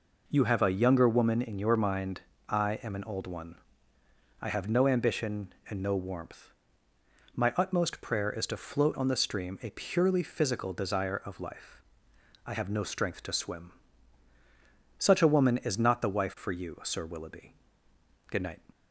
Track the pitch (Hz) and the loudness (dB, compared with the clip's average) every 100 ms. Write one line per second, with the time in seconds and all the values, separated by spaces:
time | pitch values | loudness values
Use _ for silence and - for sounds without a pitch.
0 | _ _ _ 143 113 113 104 95 120 131 | _ _ _ 2 4 4 2 4 4 6
1 | 120 117 113 113 120 101 107 113 104 95 | 6 4 2 0 -2 -2 2 2 2 0
2 | 95 92 - _ - 107 104 110 113 98 | -4 -6 -12 _ -4 0 0 -2 -6 -6
3 | 104 98 92 87 82 85 _ _ _ _ | -4 -6 -6 -8 -10 -16 _ _ _ _
4 | _ _ _ _ 110 104 95 117 135 123 | _ _ _ _ -4 -2 2 4 4 4
5 | 117 - 107 104 101 - - 101 98 98 | 2 0 -4 -4 -8 -14 -8 -4 0 -2
6 | 92 87 80 - - _ _ _ _ _ | -2 -8 -10 -16 -20 _ _ _ _ _
7 | _ _ _ - 120 - 190 180 165 - | _ _ _ 0 2 2 0 0 0 -4
8 | - 110 104 113 - 104 - - 147 - | -4 -2 0 -4 -6 -6 -4 2 2 2
9 | 131 131 - 98 90 95 107 - - - | -2 0 -2 -2 -4 -6 -10 -10 -4 0
10 | 185 185 - - 143 120 98 92 98 98 | 2 2 -2 -2 -2 0 -4 -4 -2 0
11 | 95 98 - 92 90 - - - _ _ | -2 -4 -8 -8 -10 -10 -20 -20 _ _
12 | _ _ _ - - 113 95 104 95 - | _ _ _ -18 -8 -4 -2 -2 -2 -2
13 | 95 - - - - 85 87 - _ _ | -4 -4 -6 -6 -4 -8 -10 -20 _ _
14 | _ - _ _ _ _ - _ _ _ | _ -20 _ _ _ _ -20 _ _ _
15 | - 185 156 147 131 120 117 101 117 120 | 4 6 6 6 4 2 -2 2 2 4
16 | 110 98 98 - - 90 87 78 - - | 0 0 -2 -4 -6 -6 -6 -8 -8 -6
17 | 82 82 80 - - _ _ _ _ _ | -6 -8 -10 -14 -20 _ _ _ _ _
18 | _ _ - 101 90 82 - _ _ | _ _ -4 -4 -4 -8 -20 _ _